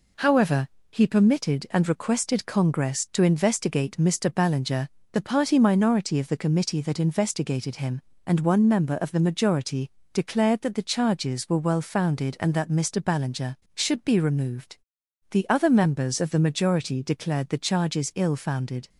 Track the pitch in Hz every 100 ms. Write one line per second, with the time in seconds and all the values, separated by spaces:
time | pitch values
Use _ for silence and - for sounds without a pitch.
0 | _ - 285 277 180 139 135 - _ -
1 | 220 214 208 285 - 143 - 185 170 160
2 | - 233 - 254 - 208 175 156 135 135
3 | - - 175 160 196 233 - 147 139 -
4 | 170 175 175 170 180 147 131 131 147 -
5 | _ - - 262 285 285 214 190 214 233
6 | - 143 139 156 160 160 185 156 147 151
7 | 165 156 208 - 151 131 139 - 131 127
8 | - - - 170 160 196 220 214 143 143
9 | 156 170 170 165 220 160 - 135 135 -
10 | _ - - 220 220 226 254 214 - -
11 | 240 185 139 127 - 165 165 165 160 202
12 | 180 143 135 - 165 160 156 156 160 196
13 | 185 160 131 127 127 131 _ - - 285
14 | - 208 156 143 131 123 - - _ _
15 | _ _ _ 196 - 254 330 226 175 139
16 | 131 127 165 160 160 147 185 175 - 131
17 | 131 151 165 143 139 147 - 185 170 156
18 | 139 - 180 143 - 135 127 127 -